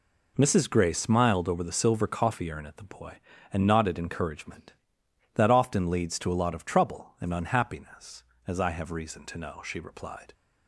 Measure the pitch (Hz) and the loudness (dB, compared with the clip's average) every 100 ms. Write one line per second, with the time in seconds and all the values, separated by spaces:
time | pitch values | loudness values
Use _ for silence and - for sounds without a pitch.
0 | _ _ _ - 139 196 131 117 87 78 | _ _ _ 0 4 4 4 4 4 0
1 | - 113 123 95 87 87 85 - 117 110 | 2 4 6 4 0 -2 -4 0 2 2
2 | 104 - 113 - 85 78 76 - 101 - | -2 0 -2 0 -8 -8 -12 -16 -18 -16
3 | 82 - _ - - 98 98 107 101 85 | -16 -18 _ -20 -4 2 6 6 4 -2
4 | 85 - 87 76 - - - _ _ _ | -6 -4 -4 -4 -16 -20 -20 _ _ _
5 | _ _ _ - 107 123 127 104 87 87 | _ _ _ 2 6 4 4 0 0 0
6 | 85 - 90 90 87 82 - 185 175 - | -2 -4 -2 0 -2 -4 0 2 2 -4
7 | - _ 87 87 85 127 120 76 - - | -16 _ -6 -6 -2 -2 -2 -8 -14 -20
8 | - - _ _ - 90 90 82 80 82 | -20 -20 _ _ -8 -2 -2 -4 -8 -8
9 | 78 - - 85 76 69 - 87 - - | -10 -14 -14 -12 -12 -12 -12 -12 -12 -14
10 | 80 - - _ _ _ | -14 -14 -18 _ _ _